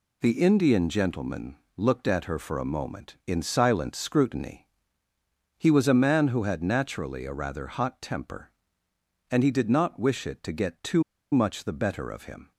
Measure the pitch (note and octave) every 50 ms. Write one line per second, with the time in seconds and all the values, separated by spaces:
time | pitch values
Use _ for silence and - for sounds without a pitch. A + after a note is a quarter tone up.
0 | _ _ _ _ - A#2+ A#2 C#3+ F3 F#3 G#3 G3+ F#3 D3 A#2 F#2+ E2+ E2 D#2 G#2
1 | G2 F2+ - D#2 C2 B1+ C2 A#1 A1+ C2 C#2 _ _ _ _ - G2 B2 - -
2 | - B2 F#2+ F2 - - E2 D#2 - - D#2+ C2+ C2 C2 D2 D#2 C2+ B1+ - -
3 | - - - _ _ - F2+ E2+ D#2 - - B2+ A#2+ B2 A2+ F2 C#2 B1+ - -
4 | - - - D#3 C3+ - - C2 - - - - _ _ _ _ _ _ _ _
5 | _ _ _ _ _ _ _ _ _ _ _ _ - D#3+ D3+ C#3+ A#2 C#3+ B2+ B2
6 | C3 C#3 D3+ D#3+ D3+ C#3 A#2+ B2 G2+ G#2 F#2 D#2 E2+ F#2 A#2 C3 C3+ - - -
7 | D#2+ C2 C2 B1+ C2 C2+ C#2 C#2+ D2 C#2 C2+ C#2 C2+ C2 - - B2 C3 - _
8 | - - C3 D2 B1+ - - - - _ _ _ _ _ _ _ _ _ _ _
9 | _ _ _ _ _ _ B2+ B2 B2+ C#3 A#2+ C3+ A#2 G#2 A#2+ D3+ F3 - - -
10 | G2+ C3+ B2 - - - C2+ _ - - E2 D#2 G2+ F2+ - _ - - - E3
11 | D#3+ _ _ _ _ _ D3 B2+ A2 F#2+ - - - G#2+ E2 C#2 A2+ G2+ F2+ -
12 | C2+ A1+ G#1+ A1+ - - - - - _ _